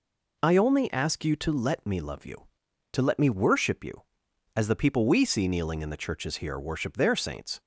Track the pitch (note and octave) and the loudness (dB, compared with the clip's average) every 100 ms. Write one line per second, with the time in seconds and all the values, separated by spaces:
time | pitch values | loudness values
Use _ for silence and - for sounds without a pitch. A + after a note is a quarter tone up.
0 | _ _ _ _ D#3 F3+ A#3 C#4 B3+ B2+ | _ _ _ _ 4 6 6 4 2 0
1 | D3+ - D#3 D3+ - D3 A#2 D#3+ G#2 F#2 | -2 0 -2 0 0 0 0 -2 -2 -4
2 | D2 C#2 C2+ - - _ _ _ _ - | -4 -10 -12 -16 -18 _ _ _ _ 0
3 | C3+ - D3 F#2+ B2+ C#4 - F#2 - - | 0 2 2 4 2 2 0 -4 -8 -14
4 | _ _ _ _ _ - G#2+ A2 C#3+ C3 | _ _ _ _ _ -4 -2 0 0 2
5 | A2 G#3+ - - F#2 F2 D#2+ D#2+ D2+ D2+ | 2 4 2 2 0 0 -2 -4 -6 -8
6 | - D#2+ D#2+ - D#2+ C#2 C#2+ D#2+ - - | -8 -8 -8 -8 -6 -6 -6 -6 -6 0
7 | F3+ A#3+ - B1 - - | 0 0 -4 -8 -10 -12